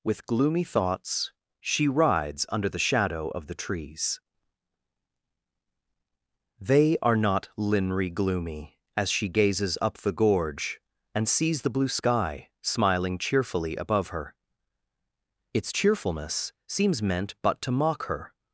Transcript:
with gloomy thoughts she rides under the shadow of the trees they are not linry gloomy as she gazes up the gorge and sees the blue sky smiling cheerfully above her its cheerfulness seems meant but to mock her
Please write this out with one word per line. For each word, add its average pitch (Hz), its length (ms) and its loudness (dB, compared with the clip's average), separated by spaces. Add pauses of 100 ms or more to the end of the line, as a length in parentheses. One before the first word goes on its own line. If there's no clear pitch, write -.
with - 220 -2
gloomy 151 380 2
thoughts - 680 -2 (280)
she - 280 0
rides 104 640 2
under 101 180 0
the 170 120 -2
shadow 85 500 0
of 80 160 -6
the 80 80 -10
trees 78 680 -6 (2500)
they 147 440 4
are 117 140 4
not 104 380 2
linry 95 560 0
gloomy 85 680 -2 (180)
as 104 140 -2
she - 180 -2
gazes 101 500 2
up - 200 -2
the 101 120 -2
gorge 85 680 0 (340)
and 110 160 0
sees 160 320 0
the - 80 -2
blue 135 180 0
sky 107 640 -2 (140)
smiling 92 560 2
cheerfully 90 560 0
above 98 320 0
her 76 260 -8 (1200)
its - 180 -2
cheerfulness 85 840 0 (120)
seems 131 360 0
meant 95 400 0
but - 220 0
to 127 80 -4
mock 147 340 0
her 76 280 -8 (200)